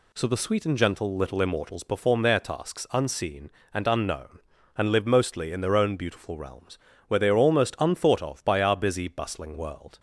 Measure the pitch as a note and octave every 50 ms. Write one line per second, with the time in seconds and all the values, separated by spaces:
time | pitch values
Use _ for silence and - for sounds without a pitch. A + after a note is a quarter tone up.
0 | _ _ _ - - A#2 B2 A2+ - - A3 G#3+ - D#3+ D3 A#2 A#2 G2+ G2 -
1 | A2 G2+ F#2+ F#2 F#2+ - G2+ F#2+ F#2+ F#2 F2 D2+ D2+ - - F2 - - B2+ -
2 | - B2+ A#2+ A#2 A2+ A#2 A2+ F#2+ - - D#2+ - - - - - - - - B2+
3 | C#3 C3 - - - D#2+ C#2+ C#2 C#2+ D#2+ _ _ _ _ - G#2+ G2+ A#2 A#2 A#2
4 | G#2+ F#2+ E2 C#2 B1+ - - - _ _ _ _ _ _ _ - G#2+ G#2+ G#2+ A2
5 | G2+ A#2 B2+ B2+ A#2+ - - F2 D#2+ D#2+ E2+ F#2 F#2 F#2+ G2+ G#2 G#2 G2+ G2+ F2
6 | F2+ E2+ - - - - E2+ D2+ D2 C2+ B1 B1 _ _ - _ _ _ _ _
7 | _ _ A2 G2 G2+ G2+ G2+ A2 B2+ D#3 D#3+ D3 B2 - - - D#3 E3 F3+ -
8 | - D#3 A#2 - E2+ D2 C#2+ - _ G#2 G2 G2 G2 G2 G2+ F#2 F#2+ G2+ F2 F2+
9 | F2+ F2 _ - D2+ - - - E2 D#2 D2+ D2 E2 D2+ C#2+ C#2 - - - _